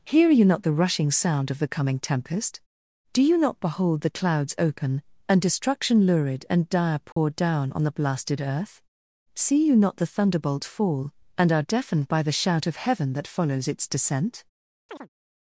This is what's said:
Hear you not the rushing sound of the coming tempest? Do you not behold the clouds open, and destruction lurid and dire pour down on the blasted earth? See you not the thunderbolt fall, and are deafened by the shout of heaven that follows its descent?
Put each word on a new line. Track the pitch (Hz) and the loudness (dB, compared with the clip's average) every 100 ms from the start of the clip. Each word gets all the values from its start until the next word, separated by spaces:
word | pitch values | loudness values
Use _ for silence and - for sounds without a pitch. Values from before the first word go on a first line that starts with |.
Hear | - 302 339 | 2 4 6
you | 277 | 6
not | 196 170 | 6 4
the | 160 | 0
rushing | 151 180 - 147 | 2 0 2 0
sound | 139 180 147 135 | 2 0 0 -2
of | 135 | -4
the | 151 | -4
coming | - 139 131 | -2 -2 -2
tempest? | - 131 123 180 - - _ _ _ _ _ | -2 -4 -2 -6 -6 -10 _ _ _ _ _
Do | 247 | 2
you | 277 339 | 2 4
not | 285 - | 0 -2
behold | 175 151 180 156 | -6 0 0 0
the | 160 | -2
clouds | - 180 156 143 - | -2 0 0 -2 -2
open, | 165 - 135 135 - - - | -2 -2 -4 -4 -8 -18 0
and | 190 | 2
destruction | 175 - - 277 - 226 190 | 2 -2 -2 -4 2 4 4
lurid | 170 143 131 - | 2 0 -4 -2
and | 175 165 | -2 0
dire | 180 170 151 | 0 0 -2
pour | - 165 156 | -4 -2 -2
down | 151 170 156 135 | 0 -2 0 -2
on | - | -2
the | 151 | -2
blasted | - 147 131 - 139 | 0 -2 -4 -4 -4
earth? | 139 139 208 - _ _ _ _ _ - | -2 -4 -6 -12 _ _ _ _ _ -4
See | - 285 311 | 0 2 4
you | 240 | 4
not | 196 - | 4 0
the | 170 | -4
thunderbolt | - 202 175 147 139 | 0 0 0 -2 -4
fall, | - - 202 139 139 - - - | -6 -4 -2 -2 -6 -12 -12 0
and | 175 | 2
are | 160 | 2
deafened | 151 226 - 160 139 | 0 -4 -2 -4 0
by | 160 | -2
the | 156 | -2
shout | 143 190 165 165 | -2 0 0 -2
of | - | -4
heaven | 240 254 139 | -4 -2 -2
that | 127 - | -4 -8
follows | - 160 135 131 | -4 -2 -2 -4
its | 139 - | -4 -4
descent? | 151 - 135 202 - _ _ _ _ _ - 254 _ _ _ | -2 -2 -2 -4 -6 _ _ _ _ _ -18 -18 _ _ _